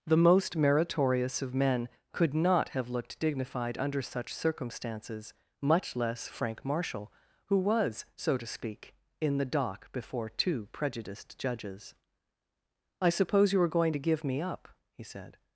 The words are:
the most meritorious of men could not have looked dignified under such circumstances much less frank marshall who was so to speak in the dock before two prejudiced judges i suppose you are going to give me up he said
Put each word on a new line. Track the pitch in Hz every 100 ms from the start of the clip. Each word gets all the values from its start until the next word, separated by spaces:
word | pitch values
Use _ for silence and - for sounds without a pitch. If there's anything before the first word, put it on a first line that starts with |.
the | - 160
most | 170 190 -
meritorious | 160 147 147 170 - 135 127 127 -
of | 131
men | 131 135 123 120 _ _
could | - 165
not | 151 175 175 -
have | 131 120
looked | 123 - -
dignified | 160 139 127 127 120 120
under | 143 139
such | - 127 -
circumstances | - 160 156 120 - 120 107 - 110 107 _ _ _
much | 139 160 -
less | 123 117 117 -
frank | - 117 110
marshall | 135 156 170 104 104 _ _ _
who | _ 196
was | 185 226 151 110 -
so | - -
to | 131 113
speak | - 113 104 - _ _ _
in | 151 139
the |
dock | 135 147 117 98 -
before | 101 - 127 110
two | - 190 135 104
prejudiced | - 143 117 107 101 - -
judges | 131 120 101 95 - _ _ _ _ _ _ _ _ _ _ _
i | 175
suppose | - - 202 202
you | 190
are | 175
going | 170 165
to | 151 147
give | 156
me | 139 131
up | 180 135 - _ _
he | -
said | 113 98 98 - _